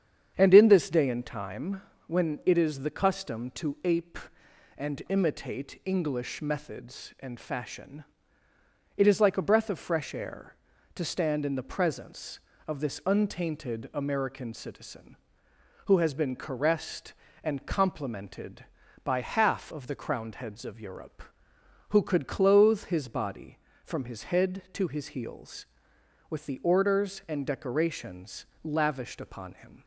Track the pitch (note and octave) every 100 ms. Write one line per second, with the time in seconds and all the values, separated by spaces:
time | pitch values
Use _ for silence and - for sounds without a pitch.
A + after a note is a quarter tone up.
0 | _ _ _ - F#3+ F#3+ A3 F#3+ - E3
1 | C3+ A#2+ A#2+ A2+ G2 G2+ E3 G3 - _
2 | - E3+ E3 D3 - E3+ E3 C#3 C#3 -
3 | G3 - - A2+ B2 - D3+ C#3+ F3+ E3+
4 | - - - _ - - _ - D3 C3+
5 | - G3 F3 C3 C#3 A2+ C#3+ - - F#3+
6 | D3+ B2 A#2+ - D3 D3 - A2 A#2+ -
7 | - - C3+ A#2+ - B2+ A#2 - - D3
8 | - _ _ _ _ _ _ _ _ -
9 | G3+ G3+ G#3 F#3+ D#3+ A3 A3 E3+ - E3
10 | - B2 G2+ - - _ _ _ _ -
11 | E3+ - D#3 D3+ C#3+ C3+ C3 - F3 -
12 | F#2+ - - - _ _ - C#3+ C#3+ -
13 | - G3+ G#3 F#3 E3+ D3+ B2+ A2+ B2+ D3
14 | C#3+ C#3 C3+ - A#2+ A2 - - - -
15 | - - _ _ _ _ _ _ - F#3
16 | E3 C#3 C#3 B2+ - B2 D3+ E3 - -
17 | - - - - D#3+ C#3+ - - F#3+ F#3
18 | C3+ G#2 G2+ - G2+ A2 - _ - -
19 | - B2+ - A3 G#3+ A2 - D3+ B2 C3+
20 | - B2+ A2+ - A#2 G#2+ A#2 A2 G#2 F#2+
21 | - - - _ _ _ _ _ _ G#3
22 | - F3 C3+ - F#3+ G3+ G#3+ G#3+ - E3
23 | B2+ C3 G#2 - B1+ - _ _ - E3
24 | B2 A2+ - F3 F#3 F#3 - - F3+ D3
25 | - C3+ A2+ - - - - _ _ _
26 | _ _ _ D#3 - C3 F3 F#3 G3 G3
27 | G3+ - - D3+ C3+ C3+ C3 C3 E3 -
28 | A2 F2+ F#2+ - - _ E3 D3+ D3+ C3+
29 | A#2 - A2 - F#2 G2 G#2 F2